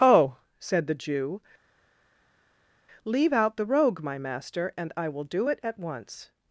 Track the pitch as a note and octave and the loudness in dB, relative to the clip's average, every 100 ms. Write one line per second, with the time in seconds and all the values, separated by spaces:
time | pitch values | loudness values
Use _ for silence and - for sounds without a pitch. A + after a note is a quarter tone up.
0 | B3+ G#3 C3+ - _ _ - F3+ D3+ D3 | 8 8 6 -2 _ _ -2 -2 0 -6
1 | - C#3+ C3+ G3 _ _ _ _ _ _ | -2 -4 -4 -8 _ _ _ _ _ _
2 | _ _ _ _ _ _ _ _ _ - | _ _ _ _ _ _ _ _ _ -14
3 | A3 B3+ D#4 B3+ A3 - G#3 C#4 C#4+ E3 | -4 0 2 2 0 -2 0 4 4 2
4 | D3+ C#3 C3+ C3 - F3 F3+ - E3 - | -6 -6 -6 -8 -6 -6 -6 -6 -8 -4
5 | E3 C#3+ D3 F3 B3+ D4 A3+ A3+ E3+ C3 | -6 -6 -4 -2 -2 -2 -6 -6 -8 -8
6 | G#2 - - _ _ | -12 -18 -20 _ _